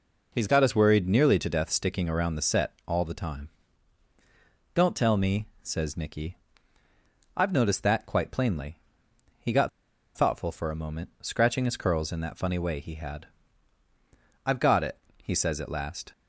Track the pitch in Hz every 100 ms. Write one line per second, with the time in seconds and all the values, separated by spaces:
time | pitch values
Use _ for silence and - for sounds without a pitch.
0 | _ _ _ 123 104 139 131 107 107 107
1 | 90 110 147 95 85 80 80 - 95 -
2 | 85 82 85 78 - 104 71 _ - 87
3 | 82 - 82 71 73 _ _ _ _ _
4 | _ _ _ _ _ _ _ - 180 -
5 | 117 104 95 101 104 _ - - 78 82
6 | 78 - 78 - _ _ _ _ _ _
7 | _ _ _ - 196 170 110 95 101 110
8 | - 95 82 - 127 80 73 - _ _
9 | _ _ _ _ - 117 131 _ _ _
10 | _ - 123 - 87 - 80 78 78 78
11 | 85 _ - - 117 - 127 - 95 82
12 | 80 82 80 - 90 90 85 76 82 80
13 | 76 73 - _ _ _ _ _ _ _
14 | _ _ _ _ - 131 143 101 76 -
15 | _ _ - 90 85 76 76 76 73 -
16 | - _